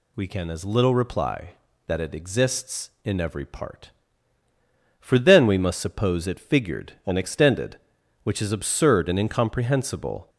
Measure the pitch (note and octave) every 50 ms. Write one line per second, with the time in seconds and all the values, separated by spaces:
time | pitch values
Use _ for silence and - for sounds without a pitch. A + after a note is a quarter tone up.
0 | _ _ _ - G2 F#2 - F#2+ E2+ E2 E2 E2 F2+ G2 G#2+ A#2+ B2 B2+ B2+ B2
1 | A#2+ - - - D2 A#1+ G1+ G1+ - F2+ - _ _ _ _ _ _ - E2 D#2+
2 | D#2+ D2+ E2 D#2+ E2 F#2 F#2+ A#2+ C3 B2 - - - - - - - - _ _
3 | _ A2 G2 F2+ E2+ D#2 - D2 C#2 _ - - - - - _ - - _ _
4 | _ _ _ _ _ _ _ _ _ _ _ _ _ _ _ _ _ _ _ _
5 | _ - C3 B2 B2 F3 G3 F3+ C3 G#2+ G2 F#2+ F#2 F2+ E2+ - - G2 - -
6 | A2+ F#2+ F2 E2+ E2 F#2+ F2 - - _ D3+ C#3+ A2+ F2 C#2 G1+ G1+ - - _
7 | _ G2+ F2+ F#2 F2+ - - - D3+ C#3+ A2 F#2 - - - - _ _ _ _
8 | _ _ _ _ _ A2 G#2 - A2 G2 A2 G2 F2+ - - - E3 D3+ A#2 F#2
9 | D#2+ F2 F2 G2 G#2 A2 - - A#2 G#2+ - B2+ A#2+ A#2+ C#3+ C3+ B2 - - E2
10 | - B1 G1+ - - _ _